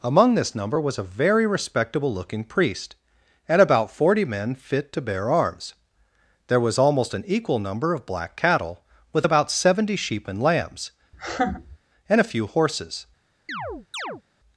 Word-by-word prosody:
Among 205 - +6
this 230 - 0
number 110 +9 -2
was 140 -4 -3
a 95 -1 -9
very 220 +3 +4
respectable 145 - -1
looking 105 +3 -7
priest, 110 - -2 0.5
and - - +6
about 110 -3 +5
forty 200 +7 +3
men 105 - -5
fit 135 +2 -4
to - - -4
bear 100 -6 -4
arms. - - 0 0.7
There 125 - +3
was 120 +1 0
almost 130 -4 +3
an 100 -1 -5
equal 210 - -1
number 110 - -2
of 165 - -7
black 85 -2 -7
cattle, 85 +1 +1 0.3
with 160 +2 +3
about 150 -3 +4
seventy 195 +5 +3
sheep 105 - -4
and 100 +3 -7
lambs, 155 +3 0 1.2
and - - +5
a - - +4
few 110 -2 -3
horses. 155 - -2
130 Hz, 150 wpm, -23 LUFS, 105-160 Hz, 1.2 s, Among